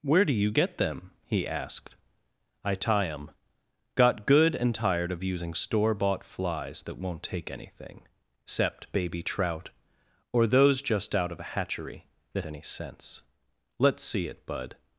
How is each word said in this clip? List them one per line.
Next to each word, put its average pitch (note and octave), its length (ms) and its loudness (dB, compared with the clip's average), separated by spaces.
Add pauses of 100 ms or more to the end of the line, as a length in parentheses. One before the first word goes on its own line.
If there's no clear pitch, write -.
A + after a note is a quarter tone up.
"Where E3 220 4
do D3+ 80 2
you G#2 180 2
get D3+ 280 0
them?" E2+ 320 -2 (140)
he G2 220 0
asked. - 480 -6 (680)
"I G2+ 100 2
tie G2+ 340 0
'em. D2+ 240 -8 (640)
Got A#2+ 320 4
good D#3 300 6
and A#2+ 180 0
tired F2 380 0
of F2 120 -4
using F2 300 -2
store A2 400 0
bought G2 300 0
flies D#2 600 -4
that C#2+ 140 -8
won't F2 240 -4
take E2+ 300 -6
anything - 560 -12 (380)
'cept - 460 -2
baby F2 300 -2
trout E2+ 480 -4 (640)
or A#2 140 4
those C3 340 6
just - 320 -2
out F2 180 0
of E2+ 80 -8
a F2 40 -12 (100)
hatchery E2 540 -6 (260)
that F#2 120 -2
any D2+ 160 -8
sense. - 640 -8 (560)
Let's C3+ 240 2
see F2+ 240 0
it, B1 180 -10
Bud." C2 320 -8 (220)